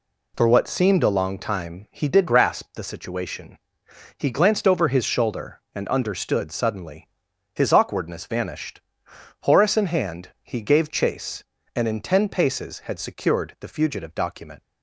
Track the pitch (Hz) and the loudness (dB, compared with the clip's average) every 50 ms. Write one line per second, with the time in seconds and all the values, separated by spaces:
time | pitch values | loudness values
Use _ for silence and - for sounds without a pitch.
0 | _ _ _ _ _ _ _ - 123 113 117 123 - - - - 175 190 196 170 | _ _ _ _ _ _ _ 2 4 6 6 4 4 2 0 2 4 4 6 4
1 | 123 107 101 98 92 95 98 95 - - 104 95 85 85 85 95 104 _ _ - | 4 4 2 2 0 0 -4 -6 -4 -4 -4 -4 -4 -8 -10 -12 -14 _ _ -4
2 | 151 143 131 196 180 87 117 123 113 87 - - - _ _ - 98 - - 87 | -4 2 2 2 4 6 4 4 4 4 0 -6 -16 _ _ -12 -10 -10 -10 -10
3 | - - 90 92 92 85 - - 85 80 87 _ _ _ _ _ _ _ - - | -10 -8 -6 -6 -6 -6 -8 -12 -14 -18 -20 _ _ _ _ _ _ _ -20 -20
4 | - - _ _ - 135 113 135 165 208 214 - - 190 185 165 175 135 123 131 | -20 -20 _ _ -4 -4 2 4 2 2 2 4 2 2 4 4 2 2 2 0
5 | 117 - - - 117 110 92 85 - - - _ _ _ _ 104 101 - - 135 | 0 0 0 0 0 0 -2 -4 -10 -10 -14 _ _ _ _ -8 -4 -2 -2 -2
6 | 117 107 95 - - - 143 117 101 78 - - 120 113 107 98 87 80 73 80 | -2 -2 -4 -6 -4 -2 -2 -2 -2 -4 -6 -2 -2 -2 -2 -4 -10 -10 -12 -14
7 | _ _ _ _ _ _ _ _ _ _ _ - 143 - 160 185 220 - - 95 | _ _ _ _ _ _ _ _ _ _ _ -2 2 4 4 4 4 4 -2 -4
8 | 85 80 87 82 - _ 113 120 110 87 76 - - - _ - _ _ _ _ | -4 -4 -10 -12 -8 _ -4 -4 -2 -4 -6 -10 -12 -14 _ -20 _ _ _ _
9 | _ _ - - - - _ _ - - 147 180 214 202 - 220 208 165 160 151 | _ _ -20 -20 -20 -20 _ _ 2 4 4 6 4 4 2 0 0 0 -2 -2
10 | 107 90 85 85 90 - _ _ _ - - 120 104 - 143 156 156 143 - - | -2 -4 -6 -10 -12 -16 _ _ _ -8 -8 -8 2 4 4 4 4 0 -2 0
11 | - 104 76 - - - - - - _ _ _ _ _ _ 123 117 110 110 107 | 0 0 0 -4 -12 -12 -12 -14 -16 _ _ _ _ _ _ -2 -2 -2 -2 -4
12 | - - 180 196 214 196 - - 170 135 - - 87 71 - - - - 101 - | -2 0 2 2 2 0 0 0 0 0 0 -4 -10 -10 -12 -12 -8 -8 -8 -8
13 | - - - - - 160 131 98 82 78 - _ - 98 - - 156 151 - 98 | -8 -12 -12 -4 -2 0 0 0 -2 -6 -10 _ -16 -12 -2 -2 -2 -2 -2 -6
14 | 82 80 _ - 90 87 _ - 82 78 73 - _ _ _ _ | -8 -8 _ -4 -4 -4 _ -12 -16 -16 -16 -18 _ _ _ _